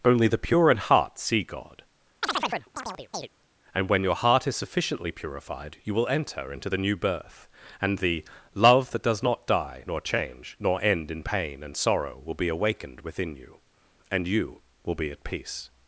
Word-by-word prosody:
Only 120 -2 +7
the 115 0 +1
pure 170 -2 +6
in 125 - +5
heart 100 - +4
see - - +2
God, - - -14 1.9
and 95 0 0
when 95 -2 +4
your 95 - +2
heart 120 +2 +5
is - - 0
sufficiently - - -2
purified 75 +3 -10
you 105 - -4
will 115 +2 +2
enter 130 - -2
into 70 - -7
the 95 -1 0
New 100 +2 0
Birth, - - -4 0.3
and 100 -1 0
the 85 -4 0 0.3
Love 125 +4 +8
that - - -4
does 115 -4 +1
not 125 -2 0
die, - - 0
nor - - -3
change, 65 0 -3
nor 90 0 +1
end 85 -7 +2
in 80 -1 -7
pain 70 -1 -3
and 70 -1 -11
sorrow - - 0
will - - -7
be 90 - 0
awakened 80 - -2
within 85 -5 -6
you, 65 - -20 0.5
and 90 -2 0
you 110 +3 -1 0.2
will 85 - -2
be 75 -3 -3
at 75 +1 -14
peace. 70 -2 -7
95 Hz, 180 wpm, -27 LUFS, 80-115 Hz, 1.9 s, Love